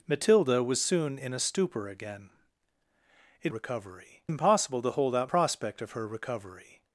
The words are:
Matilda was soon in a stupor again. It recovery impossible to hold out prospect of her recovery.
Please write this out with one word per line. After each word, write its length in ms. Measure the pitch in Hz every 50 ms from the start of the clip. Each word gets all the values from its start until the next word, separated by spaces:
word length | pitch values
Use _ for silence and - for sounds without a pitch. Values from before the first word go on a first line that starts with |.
| _
Matilda 560 | - 147 143 - - 220 214 165 127 123 123 120
was 180 | 123 131 123
soon 360 | - - 190 170 156 143 135
in 160 | 131 135 127 127
a 60 | 127
stupor 480 | - - - 196 190 180 - 117 101
again. 420 | 101 98 98 107 104 104 101 101 95 _ _ _ _ _ _ _ _ _ _ _ _ _ _ _ _ _ _ - _ _ _
It 120 | -
recovery 760 | 170 127 113 - - 123 113 101 98 92 92 92 - - _ _
impossible 560 | - 160 135 156 196 214 202 - - 131 123
to 100 | 117 127
hold 240 | - 143 139 131 120
out 160 | 123 127
prospect 540 | 123 - 175 170 139 - - 131 107 - -
of 120 | 117 -
her 140 | - 120 110
recovery. 720 | 104 110 110 - - 123 110 98 95 90 90 - - - _ _ _